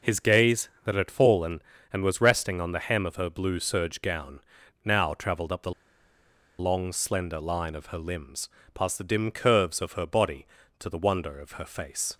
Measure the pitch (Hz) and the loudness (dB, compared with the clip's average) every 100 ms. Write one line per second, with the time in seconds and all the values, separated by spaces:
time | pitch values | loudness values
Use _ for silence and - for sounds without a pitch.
0 | - 104 113 107 117 117 - _ - 98 | 0 0 4 6 6 2 -4 _ -4 -2
1 | 92 - 127 98 82 82 _ - _ 98 | -2 4 6 6 0 -8 _ -20 _ 0
2 | 95 90 120 - - 90 87 87 - 110 | 0 6 4 4 -2 -4 -4 -4 -2 -2
3 | 90 - 87 82 95 87 - 95 85 - | -2 -4 -6 -2 -2 -2 -2 -2 -2 -4
4 | 95 82 69 69 _ - - _ 104 104 | -6 -6 -8 -16 _ -20 -20 _ 0 2
5 | 82 78 - 85 82 90 - 87 _ _ | 2 -2 -4 -4 -4 -4 -6 -8 _ _
6 | _ _ _ _ _ - 90 92 92 - | _ _ _ _ _ -4 -2 0 -2 -4
7 | - 98 87 80 80 87 82 76 - 85 | -2 -2 -2 -6 -4 -2 -4 -8 -10 -8
8 | 80 87 69 - - _ - - 92 - | -6 -8 -8 -12 -12 _ -20 -4 -4 -2
9 | 92 107 110 - 127 110 90 - 87 - | -2 0 0 2 6 6 4 -2 -6 -6
10 | 85 110 95 71 - - _ _ - 82 | 0 2 2 -2 -16 -20 _ _ -10 0
11 | 98 92 76 71 71 - - - 76 - | 2 0 -4 -12 -14 -12 -12 -10 -10 -6
12 | - | -6